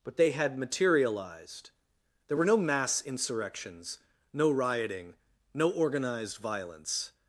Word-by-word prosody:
But - - -12
they 165 -2 +6
had 145 -4 -1
materialized. 125 - 0 0.6
There 145 - -1
were 165 - +3
no 225 +3 +7
mass 140 - +2
insurrections, 110 -9 -5 0.3
no 150 +2 +3
rioting, 115 -10 -2 0.4
no 155 +4 +3
organized 130 - -2
violence. 95 -8 -4
130 Hz, 115 wpm, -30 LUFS, 105-150 Hz, 0.6 s, no